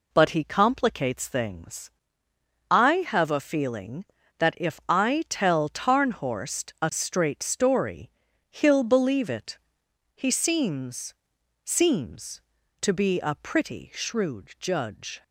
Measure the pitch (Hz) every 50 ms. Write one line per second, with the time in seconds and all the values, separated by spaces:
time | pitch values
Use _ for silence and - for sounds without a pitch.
0 | _ _ _ 165 156 151 - 165 143 - - - 202 233 262 - - 226 - -
1 | 139 127 127 - - - - 127 117 104 92 85 - - - - - - _ _
2 | _ _ _ _ _ _ _ _ _ _ _ _ _ _ 170 202 233 277 330 381
3 | 349 - - 185 165 151 151 139 - - - 156 139 131 117 104 92 90 117 165
4 | 208 _ _ _ _ _ _ _ 165 165 - - 170 165 - - _ - 170 185
5 | 202 233 277 311 330 _ - - 208 185 170 156 151 151 _ - - 254 262 277
6 | 285 254 202 - - 127 117 98 110 156 - - - - - _ - 156 - -
7 | - - - - 165 147 131 _ - - - _ 254 254 269 226 151 107 85 78
8 | - _ _ _ _ _ _ _ _ _ _ - - 294 285 277 254 214 254 262
9 | 254 262 269 277 247 151 120 104 _ - - _ _ _ _ _ _ _ _ _
10 | _ _ _ _ - 262 - - - 339 330 330 277 196 147 135 131 123 120 -
11 | - - _ _ _ _ _ _ _ _ _ _ _ - - - - - 247 170
12 | 120 82 80 - - - - - _ _ _ _ _ _ _ _ - - 185 160
13 | 208 196 180 170 - 147 147 _ - - - 320 - - 123 85 - - - -
14 | - - - 226 196 156 123 101 92 - - _ - 180 185 156 123 107 98 -
15 | - - - - _ _